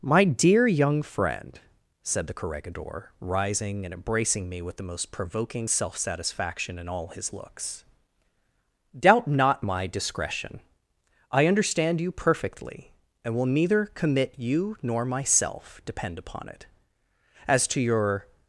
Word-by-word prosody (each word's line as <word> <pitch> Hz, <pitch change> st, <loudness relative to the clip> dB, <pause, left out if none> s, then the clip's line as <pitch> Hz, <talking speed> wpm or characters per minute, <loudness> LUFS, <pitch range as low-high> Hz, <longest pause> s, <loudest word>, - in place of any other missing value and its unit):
"My 190 Hz, -, +6 dB
dear 185 Hz, -, +6 dB
young 150 Hz, -8 st, +3 dB
friend," -, -, -4 dB, 0.4 s
said -, -, -1 dB
the -, -, -9 dB
corregidor, -, -, -10 dB
rising 100 Hz, +2 st, -2 dB
and 90 Hz, -, -10 dB
embracing 110 Hz, 0 st, -1 dB
me 90 Hz, -1 st, -9 dB
with 90 Hz, +1 st, -10 dB
the 95 Hz, -2 st, -10 dB
most 85 Hz, 0 st, -6 dB
provoking 110 Hz, +4 st, -6 dB
self -, -, 0 dB
satisfaction 90 Hz, -, -4 dB
in 85 Hz, 0 st, -12 dB
all 90 Hz, -2 st, -6 dB
his -, -, -7 dB
looks, -, -, -9 dB, 1.1 s
"doubt 200 Hz, -, +7 dB
not 135 Hz, -1 st, +3 dB
my 95 Hz, -3 st, -3 dB
discretion. 85 Hz, -, -5 dB, 0.7 s
I 135 Hz, +4 st, +5 dB
understand 175 Hz, -4 st, +2 dB
you 180 Hz, +2 st, -3 dB
perfectly, 165 Hz, -2 st, -3 dB, 0.3 s
and 115 Hz, 0 st, -3 dB
will 125 Hz, -, +1 dB
neither 175 Hz, +11 st, +2 dB
commit 140 Hz, -8 st, -1 dB
you 160 Hz, -, -2 dB
nor 120 Hz, -2 st, -2 dB
myself, 130 Hz, +2 st, +1 dB
depend -, -, -8 dB
upon -, -, -13 dB
it. -, -, -17 dB, 0.8 s
As 125 Hz, -1 st, +4 dB
to 140 Hz, -, 0 dB
your 105 Hz, -4 st, 0 dB
125 Hz, 135 wpm, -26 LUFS, 100-165 Hz, 1.1 s, doubt